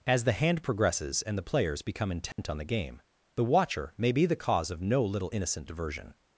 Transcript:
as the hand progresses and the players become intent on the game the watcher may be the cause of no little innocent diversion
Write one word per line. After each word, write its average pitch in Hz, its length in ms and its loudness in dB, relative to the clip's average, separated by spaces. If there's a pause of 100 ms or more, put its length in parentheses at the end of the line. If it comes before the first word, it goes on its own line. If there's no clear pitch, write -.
as 127 160 4
the 120 80 4
hand 156 320 2
progresses 92 580 2
and 104 160 -4
the 95 60 -2
players 85 400 0
become 104 280 -2
intent - 380 -6
on 78 80 -2
the 76 80 -6
game 76 380 -4 (320)
the 120 80 2
watcher 127 540 2
may 120 140 2
be 139 140 4
the 165 100 2
cause 87 360 0
of 82 100 -6
no 113 240 2
little 95 280 -2
innocent 92 340 -4
diversion 80 480 -6 (220)